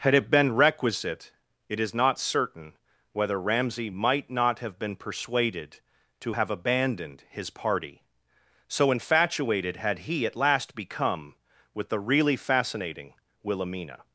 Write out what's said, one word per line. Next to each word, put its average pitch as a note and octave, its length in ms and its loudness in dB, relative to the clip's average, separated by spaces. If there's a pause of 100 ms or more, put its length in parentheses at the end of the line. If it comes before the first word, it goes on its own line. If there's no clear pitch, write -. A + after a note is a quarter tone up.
Had C#3 140 4
it A#2 160 4
been C#3 240 6
requisite, A#2 760 2 (380)
it G#2+ 100 -4
is G#2+ 140 -2
not B2 240 2
certain E2 560 -4 (400)
whether G2+ 260 0
Ramsay A2+ 520 0
might A2+ 420 0
not B2 280 0
have G#2 200 -8
been G#2 160 -4
persuaded G#2+ 880 -4 (400)
to A2 140 -4
have G#2+ 180 -2
abandoned G2+ 800 -2
his F#2+ 200 -8
party, E2+ 520 -4 (680)
so C#3 240 2
infatuated A#2 840 2
had G2+ 220 -2
he A#2 260 -4
at - 100 -4
last C#3 400 0
become F#2 600 -4 (380)
with G#2 140 -6
the A2 100 -2
really C#3 380 2
fascinating F#2+ 800 -4 (280)
Wilhelmina. F#2 640 -4 (100)